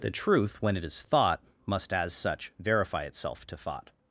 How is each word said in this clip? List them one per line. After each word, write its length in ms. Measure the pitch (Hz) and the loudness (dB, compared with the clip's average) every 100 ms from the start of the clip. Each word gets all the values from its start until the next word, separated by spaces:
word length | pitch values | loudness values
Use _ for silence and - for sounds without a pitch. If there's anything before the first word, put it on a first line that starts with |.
The 80 | 110 | -2
truth 540 | - - 180 104 - | -2 4 4 4 0
when 140 | 107 95 | 0 0
it 60 | |
is 200 | 82 - | -2 -4
thought 400 | - 151 101 82 - _ - | 2 4 4 2 -4 _ -2
must 260 | 98 - | -2 0
as 180 | 92 87 | -2 0
such 420 | - 98 78 - - | 0 0 -2 -8 -6
verify 460 | 95 110 92 78 | 0 2 2 -4
itself 420 | 73 - 73 - | -6 -6 -6 -6
to 120 | - 80 | -12 -10
thought. 340 | - 67 - _ _ | -8 -8 -12 _ _